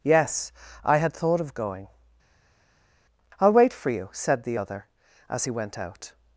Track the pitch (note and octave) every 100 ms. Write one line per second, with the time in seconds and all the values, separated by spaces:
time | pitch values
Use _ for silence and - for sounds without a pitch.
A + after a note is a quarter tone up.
0 | C#3 D#3+ D3 - - - - - - D3+
1 | D#3+ - E3 E3+ D3+ - G#2+ F#2+ G2 _
2 | _ _ _ _ _ _ _ _ _ _
3 | _ _ _ - G3 A3+ B3 - C#3 A2
4 | F#2+ - - C3+ A#2+ A#2 G2 G2+ - _
5 | _ _ _ B2 - A2+ G#2 A2+ F2+ -
6 | - _ _